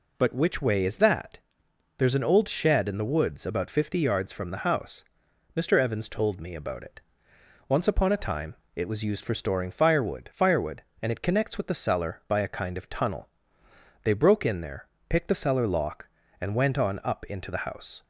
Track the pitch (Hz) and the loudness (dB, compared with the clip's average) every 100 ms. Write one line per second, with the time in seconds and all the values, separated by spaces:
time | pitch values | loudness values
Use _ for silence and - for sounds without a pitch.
0 | _ _ 123 123 170 - 135 101 95 - | _ _ 0 2 -2 0 0 2 0 4
1 | 214 127 - - _ _ _ _ _ - | 4 4 -6 -20 _ _ _ _ _ 0
2 | 127 135 123 196 208 - 160 135 95 98 | 2 2 4 4 2 0 2 4 2 -2
3 | 107 156 101 73 - 104 90 - 151 180 | 0 0 0 -2 -4 -2 0 0 0 0
4 | 139 98 98 - 90 92 175 147 - - | 2 2 -2 -6 -8 -4 -2 -2 -4 -16
5 | _ _ _ _ _ - - 143 127 110 | _ _ _ _ _ -6 2 4 4 -2
6 | 110 - 107 92 87 82 73 62 - - | -6 -2 -2 -2 -8 -8 -8 -8 -12 -20
7 | _ _ _ _ _ _ _ 143 - - | _ _ _ _ _ _ _ 2 4 4
8 | 190 202 - 76 78 - _ - 87 107 | 4 2 -2 -4 -6 -12 _ -6 -4 -2
9 | 107 101 - 113 107 92 90 - 160 156 | -2 -4 -4 -2 0 -2 -2 0 2 2
10 | 104 65 - - 185 156 78 - _ _ | 0 -6 -12 0 2 2 -2 -8 _ _
11 | 113 117 - 196 214 - - 170 - 90 | -6 -2 0 0 -2 -6 -6 -4 0 0
12 | 82 - _ 104 98 - 92 90 - - | 0 -6 _ 0 0 -4 -6 -6 -8 -4
13 | 120 73 - _ _ _ _ - _ _ | -2 -4 -12 _ _ _ _ -20 _ _
14 | 113 104 165 208 127 92 80 69 - _ | 0 4 6 6 2 -4 -8 -12 -16 _
15 | _ 165 - 196 143 131 113 85 76 - | _ -2 0 0 2 2 2 2 0 -6
16 | - _ _ _ 92 107 139 135 104 101 | -20 _ _ _ -4 0 0 2 0 -2
17 | 131 - - 98 - 87 - - - - | -4 -6 -6 -8 -6 -6 -6 -10 -14 -18